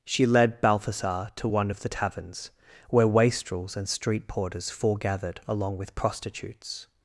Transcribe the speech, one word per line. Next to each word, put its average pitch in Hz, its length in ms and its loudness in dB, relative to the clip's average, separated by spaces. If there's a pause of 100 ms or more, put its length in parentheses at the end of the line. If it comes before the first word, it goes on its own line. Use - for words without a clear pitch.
She - 200 2
led 120 360 4
Balthasar 104 720 0
to - 120 -6
one 104 240 0
of 98 120 -4
the - 80 -6
taverns - 640 -6 (400)
where 117 180 6
wastrels 107 680 2
and 98 120 -6
street - 400 -4
porters 90 420 -6
foregathered 98 800 -2
along 101 280 -2
with 95 180 -10
prostitutes. - 920 -6 (180)